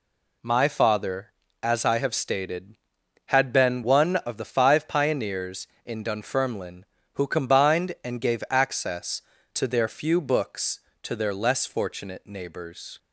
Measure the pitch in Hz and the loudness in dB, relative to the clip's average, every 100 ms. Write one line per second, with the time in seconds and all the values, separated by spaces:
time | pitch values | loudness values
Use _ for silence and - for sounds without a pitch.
0 | _ _ _ _ 120 120 143 - 120 107 | _ _ _ _ 0 2 2 4 4 4
1 | 98 92 104 _ _ _ 117 117 127 117 | 0 -6 -10 _ _ _ -2 0 2 2
2 | 131 - - 101 92 90 95 110 _ _ | 0 -4 -4 -4 -4 -8 -10 -20 _ _
3 | _ _ _ 135 135 131 127 127 117 135 | _ _ _ 2 4 4 4 2 2 4
4 | 165 185 - 107 110 - 131 151 - 147 | 4 0 -4 -8 -4 4 6 4 2 -2
5 | 147 151 107 95 92 92 - _ - 113 | 0 -2 -4 -4 -6 -10 -14 _ -10 -6
6 | 107 107 - 135 131 107 90 90 _ _ | -4 -6 -4 -2 -2 -4 -10 -14 _ _
7 | _ - 143 160 127 135 147 165 180 - | _ -4 0 0 4 4 6 2 -2 -8
8 | 123 120 120 117 - 131 135 - 101 87 | -8 -2 0 -2 0 0 0 -2 -6 -8
9 | - - _ _ _ - 127 120 113 - | -8 -12 _ _ _ -4 0 0 0 -4
10 | 151 175 135 123 98 - - - _ _ | -2 0 2 0 0 -6 -8 -8 _ _
11 | - 113 107 98 117 131 - 120 98 - | -10 -4 -4 0 0 -2 -4 -4 -4 -6
12 | 98 92 - 98 90 87 85 87 - - | -12 -12 -12 -12 -10 -10 -12 -14 -16 -18
13 | _ | _